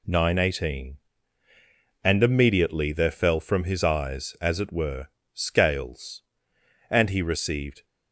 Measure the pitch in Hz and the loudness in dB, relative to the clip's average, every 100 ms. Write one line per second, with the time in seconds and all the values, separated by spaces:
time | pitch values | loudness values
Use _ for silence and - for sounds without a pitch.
0 | - 85 85 90 92 - 82 67 65 67 | 0 0 2 2 0 -2 -6 -6 -10 -16
1 | _ _ _ _ _ _ _ _ _ _ | _ _ _ _ _ _ _ _ _ _
2 | 95 98 120 127 120 95 82 80 76 76 | 0 4 4 6 4 4 2 0 -2 0
3 | 82 - 87 80 - 95 92 92 85 76 | 0 2 0 0 -2 -2 -2 -2 0 0
4 | 69 67 - - 85 85 104 82 78 65 | -4 -8 -10 -4 -4 -2 -4 -4 -4 -6
5 | 65 _ _ - - - 85 71 64 62 | -12 _ _ -10 -2 2 2 2 -8 -14
6 | - - _ _ _ _ _ _ _ 120 | -18 -18 _ _ _ _ _ _ _ 0
7 | 104 95 82 78 - 73 71 - _ _ | 2 0 -2 -4 -4 -6 -6 -14 _ _
8 | _ | _